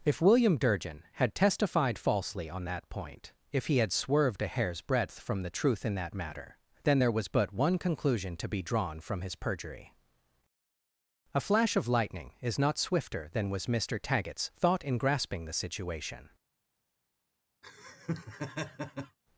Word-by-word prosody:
If 150 Hz, -3 st, +2 dB
William 210 Hz, 0 st, +7 dB
Durgin 105 Hz, -, 0 dB
had 125 Hz, -5 st, +1 dB
testified 175 Hz, -, +3 dB
falsely 80 Hz, -, -1 dB
on 90 Hz, +2 st, -6 dB
that 90 Hz, -1 st, -6 dB
point, -, -, -10 dB, 0.2 s
if 135 Hz, -2 st, -1 dB
he 150 Hz, -, +4 dB
had 110 Hz, -7 st, +3 dB
swerved 135 Hz, -7 st, +3 dB
a -, -, +1 dB
hair's 85 Hz, -2 st, -2 dB
breadth -, -, 0 dB
from 95 Hz, -2 st, -3 dB
the 90 Hz, -, -6 dB
truth 125 Hz, -, +1 dB
in 110 Hz, -, 0 dB
that 95 Hz, -1 st, -5 dB
matter, 75 Hz, -6 st, -8 dB, 0.3 s
then 145 Hz, -2 st, +6 dB
there 125 Hz, -2 st, +5 dB
was 110 Hz, -4 st, -1 dB
but -, -, +2 dB
one 150 Hz, -, +2 dB
conclusion 125 Hz, -, -1 dB
to -, -, -4 dB
be 100 Hz, -3 st, -3 dB
drawn 90 Hz, -5 st, -2 dB
from 95 Hz, +3 st, -4 dB
his 95 Hz, -1 st, -6 dB
perjury. -, -, -6 dB, 1.4 s
A 140 Hz, -, +2 dB
flash 220 Hz, +2 st, +3 dB
of -, -, +2 dB
lightning 120 Hz, -3 st, 0 dB
is 120 Hz, -1 st, -2 dB
not 145 Hz, +2 st, +3 dB
swifter 160 Hz, -, -1 dB
than 100 Hz, -3 st, 0 dB
was 95 Hz, +2 st, -4 dB
Mister 115 Hz, -4 st, 0 dB
Taggett's -, -, -1 dB
thought 175 Hz, -2 st, +2 dB
in 130 Hz, -3 st, 0 dB
grasping 125 Hz, -8 st, 0 dB
the 80 Hz, -, -10 dB
situation. 85 Hz, -2 st, -5 dB
115 Hz, 155 wpm, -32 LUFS, 90-145 Hz, 1.4 s, William